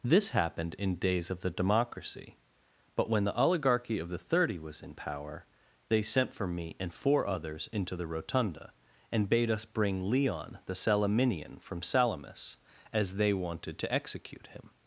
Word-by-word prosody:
This 180 - +6
happened 85 -6 0
in 95 -2 -1
days 90 -1 0
of 95 -1 -4
the 95 - -1
democracy. 105 +7 -1 0.6
But - - +1
when 110 -2 +3
the 100 - 0
oligarchy 125 - +3
of 85 - -6
the 90 - -4
Thirty 165 - +2
was 80 -1 -11
in - - -13
power, 75 +1 -8 0.4
they 110 -1 +4
sent 130 +4 +3
for 100 - -3
me 85 -2 -5
and 90 -2 -5
four 145 +1 +3
others 80 -5 -4
into 95 -4 -2
the 85 -1 -4
rotunda, 85 - -2 0.4
and 105 -4 +1
bade 115 0 +4
us 110 0 0
bring 100 -4 0
Leon 125 - 0
the 95 - -4
Salaminian 105 - +2
from 85 - -8
Salamis, 115 - 0 0.3
as 100 -3 0
they 105 -1 +4
wanted 90 -3 -4
to - - -2
execute - - -3
him. - - -17
100 Hz, 170 wpm, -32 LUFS, 85-115 Hz, 0.6 s, This